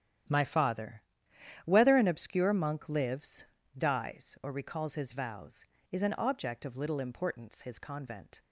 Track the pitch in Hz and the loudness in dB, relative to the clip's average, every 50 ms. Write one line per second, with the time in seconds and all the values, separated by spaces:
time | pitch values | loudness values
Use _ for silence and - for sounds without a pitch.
0 | _ _ _ _ _ - 143 143 143 - - 165 143 127 113 - 107 104 107 107 | _ _ _ _ _ 0 2 2 2 2 2 2 2 2 0 -2 -6 -10 -12 -16
1 | _ _ _ _ _ _ _ - - - - - - - 180 214 240 269 269 262 | _ _ _ _ _ _ _ -20 -20 -20 -20 -12 0 6 6 8 10 10 8 8
2 | 226 185 160 - - - - 180 180 196 208 190 160 151 156 151 - - 151 151 | 6 4 2 0 -6 -2 0 2 4 4 4 2 2 0 -2 -4 -4 -2 0 0
3 | 135 120 127 143 - - - - - _ _ _ _ _ _ 127 156 147 135 120 | 0 0 -2 -4 -4 -6 -8 -8 -8 _ _ _ _ _ _ 0 2 2 2 2
4 | 113 - - - - - - - - 143 131 139 131 - - 160 156 151 - 156 | -2 -4 -8 -8 -8 -8 -8 -6 -6 -6 -6 -6 -8 -6 -4 -4 -4 -2 -2 -4
5 | 139 123 - 135 131 117 107 98 85 - - - - _ _ _ _ _ - 185 | -4 -4 -4 -4 -4 -4 -6 -10 -12 -12 -12 -14 -14 _ _ _ _ _ -2 0
6 | 202 202 202 - - 254 262 - - 123 117 - - 135 120 131 143 147 156 143 | 0 0 0 0 -2 -2 -2 -2 -4 -6 -4 -4 -8 -8 -6 -4 -2 -2 -2 -2
7 | 131 127 123 - 185 175 - 120 117 101 - - - 127 120 - - - 143 147 | -2 -4 -4 -2 -4 -4 -4 -6 -12 -10 -10 -8 -8 -6 -8 -8 -8 -8 -8 -8
8 | 139 - 113 98 76 _ - - _ _ | -8 -8 -10 -12 -12 _ -18 -20 _ _